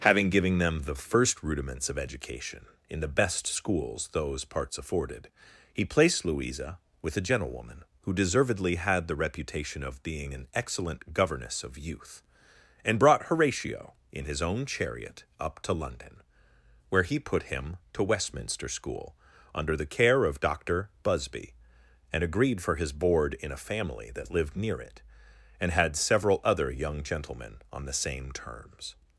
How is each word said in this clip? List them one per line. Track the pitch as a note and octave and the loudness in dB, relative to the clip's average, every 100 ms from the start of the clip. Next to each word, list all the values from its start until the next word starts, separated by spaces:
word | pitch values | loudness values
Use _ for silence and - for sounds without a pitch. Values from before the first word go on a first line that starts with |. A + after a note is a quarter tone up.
Having | G#2+ G2+ G2 | 6 6 6
given | F#2+ F#2 F2+ | 4 4 4
them | E2+ D#2+ | 4 2
the | C#2+ | -4
first | C#2+ - A#2 B2+ - | -6 2 4 4 2
rudiments | D2+ C#2+ C2+ B1+ - | -2 -2 -4 -6 -4
of | C#2 | -4
education | C2+ C2 - A#1 - - - _ _ | -6 -10 -10 -10 -10 -12 -18 _ _
in | D#2 | -6
the | D2+ | 0
best | D2 G2 - | 2 2 0
schools | - - - F2 A#1+ A1 - | -4 -4 0 0 0 -6 -4
those | E2 D2 C2+ | -2 -2 -4
parts | - D2+ C#2 - | -4 -4 -4 -8
afforded, | C#2 F#2 C2+ A#1+ - _ - - _ | -2 -2 -2 -8 -14 _ -20 -20 _
he | - | -4
placed | A2 - E3+ - | 2 6 6 6
Louisa | F2 C#2+ B1 C2 C2+ F#2 _ _ | 0 0 -2 -6 -8 -12 _ _
with | E2 G#2 | -2 -2
a | F#2 | 0
gentlewoman, | B2 C#2+ B1 A#1 A#1 - _ | 0 0 -6 -12 -16 -20 _
who | - | -2
deservedly | F#2 F#2+ A2 C3 G2 F#2 F2 | 2 4 4 4 2 0 0
had | G2+ F#2 E2 | 2 0 0
the | |
reputation | D2+ D#2 - C#2+ D#2+ D2 D2 | -2 -2 -4 -6 -6 -6 -6
of | C2+ B1+ | -8 -8
being | E2 D#2 C#2+ | -8 -6 -6
an | C2 C2 | -8 -4
excellent | - - - E2+ D2+ - | -4 -4 -4 -4 -6 -4
governess | D#2 F#2+ C#2 A1+ - | 2 2 0 -6 -8
of | B1 C#2 | -8 -8
youth, | D#2 - - - _ _ - - _ _ | -8 -8 -12 -20 _ _ -20 -20 _ _
and | - A2+ | 0 8
brought | C#3+ C#3+ | 8 8
Horatio | - E3 D3+ - - G#1 - _ _ | 4 2 2 2 -6 -8 -12 _ _
in | - | -8
his | C#2+ C#2+ | -6 -2
own | E2+ A2 | 0 0
chariot | C#3 - D#2 A#1 G1+ - - _ | -4 -4 -4 -4 -12 -16 -20 _
up | D2 - | -8 -6
to | - | -4
London, | E2 C#2 A#1+ - - _ _ _ _ _ - _ | -2 -4 -10 -18 -20 _ _ _ _ _ -20 _
where | F#2+ | 2
he | F2+ C#3+ | 4 -2
put | - F2 | 0 -2
him | - C2+ C#2 F2+ _ | -2 -6 -6 -10 _
to | - | -2
Westminster | G2 G#2 - - - - - | 0 0 0 -6 -8 -6 -6
School, | - - - - - - - - | -6 -6 -8 -10 -16 -20 -20 -10
under | - D#2 D2 | -4 0 0
the | |
care | D2+ - A#2+ C3+ | -2 4 6 6
of | F#2 C#2 | 4 2
doctor | D#2 D2+ - F2 G#2 _ | 0 0 -2 -2 -2 _
Busby, | G#2 E2+ C2+ A#1+ G1+ - - - _ _ _ | 0 0 -2 -10 -12 -20 -20 -20 _ _ _
and | D#2 | -2
agreed | E2+ F#2 C3+ G2+ | 0 2 2 2
for | - D2+ | -2 -2
his | D2+ | -2
board | C#2+ F2+ E2+ D2 C2+ | 0 4 4 2 -2
in | D2 | -8
a | C2+ - | -10 -6
family | G#2+ F#2 A1+ G#1+ | -4 -4 -8 -10
that | - - | -10 -2
lived | F2+ D#2 F#2 | 0 0 -2
near | A2 C#2+ | -4 -4
it, | A#1 - - - - - - - | -8 -18 -20 -20 -20 -20 -20 -4
and | F2 | 0
had | E2+ E2 D2+ | 2 2 0
several | - G#2+ G#2+ F#2+ | 2 4 4 4
other | A#2 F2 C2+ | 4 2 0
young | B1+ D2+ D2+ | -2 -4 -4
gentlemen | C#2+ E2 C2+ B1 A1+ A1 - | -4 -6 -6 -12 -12 -16 -14
on | - | -10
the | C#2 | -6
same | C#2 - C2+ C2 | -4 -4 -6 -8
terms. | C2 - A#1 - - - - _ | -10 -10 -12 -16 -16 -16 -16 _